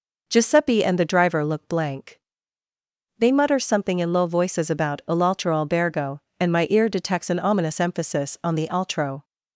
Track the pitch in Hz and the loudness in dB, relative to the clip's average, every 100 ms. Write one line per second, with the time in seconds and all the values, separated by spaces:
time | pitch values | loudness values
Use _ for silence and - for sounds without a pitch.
0 | _ _ _ 233 226 302 302 220 - 180 | _ _ _ 2 4 4 4 2 2 0
1 | 165 180 175 165 151 175 _ 165 151 135 | 2 2 2 2 -2 -4 _ -4 -4 -6
2 | - - _ _ _ _ _ _ _ _ | -14 -20 _ _ _ _ _ _ _ _
3 | _ _ 226 277 285 277 - 202 196 180 | _ _ 2 4 2 0 2 0 0 -2
4 | 170 180 175 170 180 - 160 156 151 143 | 0 0 2 0 0 -2 -2 -2 -2 -4
5 | - 170 180 190 180 156 147 170 170 156 | -4 0 0 0 -2 -2 0 0 0 -2
6 | 139 143 _ _ 175 170 165 214 220 190 | -6 -8 _ _ 0 0 2 2 2 -2
7 | - 180 - 175 190 208 160 - 175 175 | -4 -4 -2 -2 0 0 -2 -2 -2 -2
8 | 160 151 143 - 170 160 156 180 185 - | -4 -4 -4 -4 -2 -2 -2 -4 -4 -4
9 | 143 135 _ _ _ | -4 -6 _ _ _